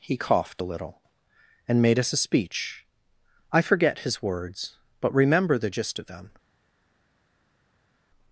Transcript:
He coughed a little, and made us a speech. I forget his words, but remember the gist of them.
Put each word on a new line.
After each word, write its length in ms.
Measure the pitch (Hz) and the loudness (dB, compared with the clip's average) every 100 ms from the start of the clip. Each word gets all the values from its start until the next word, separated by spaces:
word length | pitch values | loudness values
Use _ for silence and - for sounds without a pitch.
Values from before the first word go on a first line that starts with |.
He 160 | - 127 | -4 -6
coughed 460 | - 101 82 - | 2 2 2 -8
a 80 | 90 | -8
little, 320 | 82 - - _ _ _ _ _ _ - | -6 -10 -14 _ _ _ _ _ _ 0
and 140 | 120 | 4
made 180 | 117 117 | 6 4
us 140 | 120 | 2
a 40 | 143 | -2
speech. 720 | - 147 87 - - - _ _ _ _ _ _ _ | 2 0 0 -8 -10 -12 _ _ _ _ _ _ _
I 100 | 160 | 0
forget 460 | - 180 165 - 131 | 2 2 2 0 -6
his 160 | - | -4
words, 540 | 104 90 90 95 - _ _ _ | -4 -4 -8 -12 -14 _ _ _
but 120 | - | 0
remember 440 | 135 135 165 185 127 | 2 4 2 2 0
the 120 | 107 | 0
gist 300 | 113 104 - | -4 -6 -6
of 100 | - | -12
them. 260 | 90 92 _ _ _ _ _ _ _ _ _ _ _ _ _ _ _ _ _ _ _ _ | -16 -18 _ _ _ _ _ _ _ _ _ _ _ _ _ _ _ _ _ _ _ _